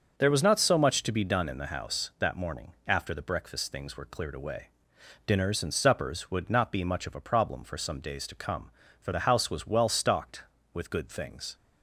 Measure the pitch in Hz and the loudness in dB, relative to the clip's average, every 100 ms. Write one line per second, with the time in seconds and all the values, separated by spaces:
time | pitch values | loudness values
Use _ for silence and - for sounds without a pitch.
0 | _ _ 139 143 190 214 - 170 143 - | _ _ 4 6 4 4 4 6 6 4
1 | - 110 95 98 78 65 71 71 53 - | 0 0 2 2 0 -4 -6 -6 -4 -4
2 | - _ 90 - 87 64 - - - 92 | -6 _ -2 -2 -6 -6 -12 -14 0 0
3 | - 80 76 87 - - - 71 69 71 | 0 -8 -2 -4 -4 -8 -8 -8 -10 -12
4 | - - 78 69 71 65 - _ _ _ | -12 -8 -8 -6 -8 -8 -12 _ _ _
5 | - - - 98 95 104 78 - 139 120 | -20 -10 2 2 2 0 -2 4 4 4
6 | 65 80 - 90 82 120 113 98 90 90 | 0 -6 -4 -6 0 0 0 -2 -2 -2
7 | - 71 - 117 107 64 - - - 71 | -4 -12 0 2 2 -4 -10 -8 -6 -6
8 | 76 69 - - - 85 - _ - _ | -8 -8 -10 -8 -6 -6 -8 _ -20 _
9 | - 87 - 117 - 82 - 110 113 - | -6 0 2 2 2 -6 0 2 4 2
10 | - 92 - - - _ _ 85 - 85 | 2 0 -2 -18 -20 _ _ -8 -4 -4
11 | - - 71 - - - _ _ | -4 -10 -10 -10 -14 -14 _ _